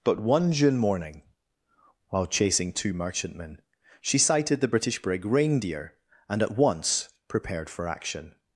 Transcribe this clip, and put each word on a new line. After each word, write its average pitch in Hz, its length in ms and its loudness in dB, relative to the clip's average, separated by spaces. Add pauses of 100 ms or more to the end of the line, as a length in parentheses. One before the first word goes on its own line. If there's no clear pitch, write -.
But - 160 2
one 151 320 2
June 143 280 4
morning, 87 420 -2 (880)
while 95 160 0
chasing 90 480 2
two - 180 -2
merchantmen, 87 720 -8 (400)
she - 160 -2
sighted 147 460 2
the 120 120 2
British 117 300 0
brig 92 240 -4
Reindeer, 107 720 0 (340)
and 107 140 0
at 104 120 -2
once 110 540 0 (180)
prepared 85 400 -4
for 87 200 -8
action. 80 500 -10 (180)